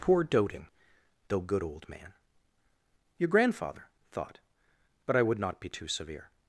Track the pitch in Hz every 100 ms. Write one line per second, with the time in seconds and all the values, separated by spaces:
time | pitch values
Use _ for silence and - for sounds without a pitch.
0 | - 180 160 123 101 - 78 _ _ _
1 | _ _ _ 101 90 98 82 76 - -
2 | 95 _ _ _ _ _ _ _ _ _
3 | _ _ 170 202 247 - 76 - - _
4 | _ - - - _ _ _ _ _ _
5 | - 127 113 110 95 - 87 - 80 -
6 | 78 73 - _